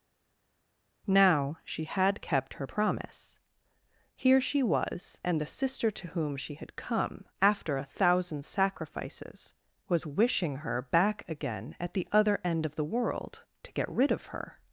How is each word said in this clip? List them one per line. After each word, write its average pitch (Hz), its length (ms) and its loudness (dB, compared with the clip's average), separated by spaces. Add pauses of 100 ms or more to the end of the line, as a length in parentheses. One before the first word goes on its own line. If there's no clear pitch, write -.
(1040)
Now, 170 580 4
she - 200 -6
had 190 380 0
kept - 320 0
her 135 120 -4
promise. - 760 -4 (760)
Here 262 240 6
she 277 220 0
was - 640 0
and 165 180 2
the 147 60 -2
sister - 420 0
to - 180 -6
whom 151 300 -2
she - 160 -8
had - 220 -12
come, - 500 -4 (160)
after 190 340 2
a 135 100 -4
thousand 175 600 2
sacrifices, - 1080 -4 (320)
was 170 180 2
wishing 156 520 0
her 123 260 -2
back 196 440 2
again 123 520 -4
at - 160 -6
the 190 160 0
other 208 320 4
end 165 220 0
of 151 100 -6
the 151 80 0
world, 202 600 -4 (180)
to - 100 -18
get - 160 -2
rid 247 220 2
of - 160 -2
her. - 320 -10 (140)